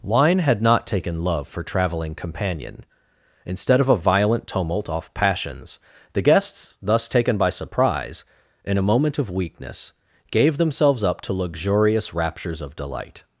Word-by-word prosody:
Wine 140 Hz, -, +4 dB
had 130 Hz, -, +2 dB
not 115 Hz, +1 st, +4 dB
taken 85 Hz, -5 st, -3 dB
love 85 Hz, -6 st, -2 dB
for 85 Hz, -, -8 dB
traveling 85 Hz, -3 st, -2 dB
companion; 85 Hz, -2 st, -7 dB, 0.6 s
instead 95 Hz, +8 st, +2 dB
of 140 Hz, -1 st, +2 dB
a 130 Hz, -, +7 dB
violent 100 Hz, +4 st, +2 dB
tumult 95 Hz, +1 st, -3 dB
off 80 Hz, 0 st, -6 dB
passions, -, -, -2 dB, 0.3 s
the -, -, 0 dB
guests -, -, +3 dB
thus 115 Hz, +3 st, +3 dB
taken 120 Hz, -2 st, +2 dB
by 100 Hz, -, +3 dB
surprise, -, -, -1 dB, 0.4 s
in 100 Hz, 0 st, 0 dB
a -, -, +1 dB
moment 130 Hz, +10 st, +2 dB
of 130 Hz, -8 st, -2 dB
weakness, 90 Hz, -2 st, -6 dB, 0.4 s
gave 150 Hz, -1 st, +3 dB
themselves 145 Hz, -6 st, +3 dB
up 90 Hz, -2 st, 0 dB
to -, -, -3 dB
luxurious 100 Hz, +5 st, 0 dB
raptures 80 Hz, 0 st, -4 dB
of 75 Hz, 0 st, -10 dB
delight. 70 Hz, -3 st, -9 dB
100 Hz, 150 wpm, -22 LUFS, 85-115 Hz, 0.6 s, a